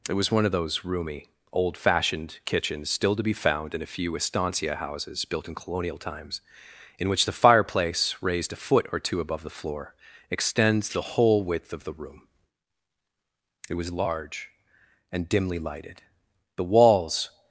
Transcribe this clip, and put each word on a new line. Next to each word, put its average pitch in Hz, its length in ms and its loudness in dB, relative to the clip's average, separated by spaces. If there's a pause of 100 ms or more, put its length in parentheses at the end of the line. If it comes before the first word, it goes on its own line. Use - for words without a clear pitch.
It - 40 -2
was 98 180 0
one 110 140 4
of 98 60 2
those 85 320 -2
roomy, 82 440 -6 (260)
old 90 240 0
fashioned 80 680 0
kitchens 76 440 -4
still 101 260 2
to 107 80 -4
be 107 100 0
found 78 420 0
in 80 60 -4
a 78 120 -10
few 85 220 -2
estancia 80 600 -2
houses 76 500 -6
built 80 220 -6
in 82 80 -10
colonial 85 420 -6
times, 76 440 -10 (560)
in 90 100 -2
which 98 180 2
the 101 60 -2
fireplace, 95 880 4
raised 87 320 -2
a - 40 -8
foot - 360 2
or 85 80 -4
two 92 200 -4
above 80 240 -6
the 78 60 -12
floor, 73 440 -8 (380)
extends 110 580 2
the - 140 -2
whole 110 400 4
width 87 280 -4
of 80 120 -10
the 80 100 -6
room. 71 300 -14 (1500)
It 82 60 -2
was 87 160 -4
large 82 580 -4 (600)
and 87 180 -2
dimly 92 300 0
lighted, 76 420 -10 (540)
the 92 100 -2
walls 98 680 6 (200)